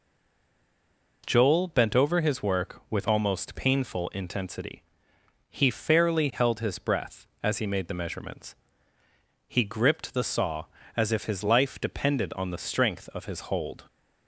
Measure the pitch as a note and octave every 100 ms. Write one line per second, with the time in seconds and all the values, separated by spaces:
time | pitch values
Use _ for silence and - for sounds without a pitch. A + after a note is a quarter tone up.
0 | _ _ _ _ _ _ _ _ _ _
1 | _ _ - A#2+ C3 E3 F3+ - A2 B2
2 | D3 E3+ D#3 C3 G2+ F#2 F2+ - _ G#2+
3 | - G#2+ G#2 F#2 - - C3 C3+ B2+ F#2
4 | F2 G2 F#2 G2+ F#2 - F2+ - _ _
5 | _ _ _ _ _ - C3+ - - D#3+
6 | E3+ D#3+ D3 - A#2+ A2+ A2 - - F#2+
7 | - - - _ G#2+ G#2 G#2 G2 E2+ F2
8 | E2+ - - - - - _ _ _ _
9 | _ _ _ _ _ - G2+ G#2+ B2 D#3+
10 | - B2+ - - F2+ D#2 - - - -
11 | A2 G#2+ - F#2+ G#2 A#2+ C3+ - - -
12 | C#3+ C#3+ F#2 - F#2 F2 - - A#2+ E2
13 | - F#2 - F2 - F#2 D2+ - - _
14 | _ _